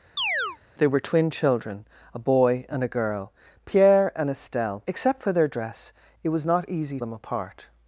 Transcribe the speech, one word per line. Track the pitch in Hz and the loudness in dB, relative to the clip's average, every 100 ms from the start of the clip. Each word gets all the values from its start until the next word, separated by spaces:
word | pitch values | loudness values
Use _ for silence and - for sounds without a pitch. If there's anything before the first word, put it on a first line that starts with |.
| _ - 960 679 1077 960 _ - | _ -6 -4 -4 -4 -8 _ -2
They | 147 | 0
were | 135 | 2
twin | - 165 160 | 0 0 0
children | - 147 120 110 101 - - - | 0 0 0 -4 -14 -16 -20 -16
a | 123 | -6
boy | 117 131 123 127 127 | 2 4 4 2 -4
and | 139 | -4
a | 123 | -2
girl, | 127 110 104 98 _ - _ - | -2 -2 -4 -8 _ -20 _ 0
Pierre | 196 196 196 196 | 4 6 6 4
and | - 143 | -2 -4
Estelle | 135 - 120 110 101 - | -4 -4 -2 -2 -4 -6
except | 185 254 269 | -2 -2 0
for | 202 | 0
their | 180 151 | 2 2
dress | 123 113 - - _ _ _ | 0 -8 -10 -14 _ _ _
it | 160 | -4
was | 160 151 | -2 0
not | 175 175 | 0 0
easy | 170 147 135 | -6 -4 -6
them | 117 | -8
apart. | 113 - 117 95 - - _ | -10 -6 -6 -6 -12 -20 _